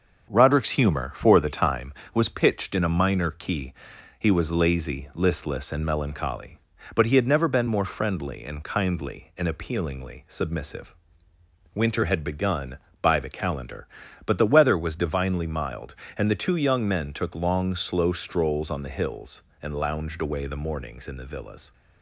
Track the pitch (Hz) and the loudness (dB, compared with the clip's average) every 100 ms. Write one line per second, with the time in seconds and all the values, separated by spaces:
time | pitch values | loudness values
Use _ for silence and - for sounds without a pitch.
0 | _ _ _ 98 131 139 - - 113 73 | _ _ _ 6 6 6 2 2 2 2
1 | 64 - 113 95 73 - 78 62 65 - | -4 2 8 8 6 0 0 -2 -8 -16
2 | - 113 113 - 151 - - 95 85 85 | -4 0 0 2 2 2 -2 0 2 2
3 | 95 98 85 - - 80 65 - - - | 2 2 -2 -4 -6 -6 -6 -14 -20 -20
4 | - _ 107 90 80 85 85 85 76 67 | -20 _ 2 2 2 2 4 2 -2 -8
5 | 69 82 92 82 78 67 - 73 80 76 | -10 0 0 2 -4 -4 -4 -2 -2 -2
6 | 73 71 71 55 - - _ _ - - | -4 -4 -6 -6 -12 -20 _ _ -4 2
7 | 113 131 120 147 160 127 117 107 95 - | 6 4 4 2 2 0 2 0 -2 -2
8 | 107 90 71 53 62 73 - 107 95 85 | -2 -2 -4 -8 -10 -10 -4 0 0 0
9 | 69 50 - - 87 76 - 120 80 67 | -4 -10 -16 -4 -4 -4 -4 -4 -4 -6
10 | 64 65 _ - 82 80 69 - - - | -10 -14 _ -6 -4 -2 -4 -8 -14 -20
11 | _ _ _ _ _ _ _ 101 113 113 | _ _ _ _ _ _ _ 0 2 2
12 | 82 92 78 76 101 78 65 64 _ _ | 0 0 -2 -2 0 0 -4 -12 _ _
13 | 85 78 67 - 92 73 62 52 - - | 2 2 -2 -6 -4 -4 -6 -12 -16 -20
14 | - - - 98 110 151 139 87 82 82 | -20 -12 -2 2 6 8 6 4 0 -2
15 | 82 92 95 90 82 80 69 55 53 - | 0 0 0 0 -2 -4 -4 -8 -14 -16
16 | - - 104 104 - 175 139 127 104 90 | -14 -2 0 2 0 2 2 2 0 0
17 | 71 71 87 87 87 92 92 92 - 90 | -2 -4 -6 -2 0 0 0 -2 -2 2
18 | 87 87 - 90 78 76 76 71 69 71 | 2 2 -2 0 0 0 -2 -6 -6 -4
19 | 78 53 53 - _ _ 76 73 76 76 | -4 -4 -12 -16 _ _ -8 -4 -2 -2
20 | 78 - 76 71 69 71 78 76 60 62 | -4 -4 -4 -2 -4 -4 -4 -6 -8 -12
21 | - 65 65 71 52 - - _ _ _ | -12 -10 -10 -10 -12 -14 -16 _ _ _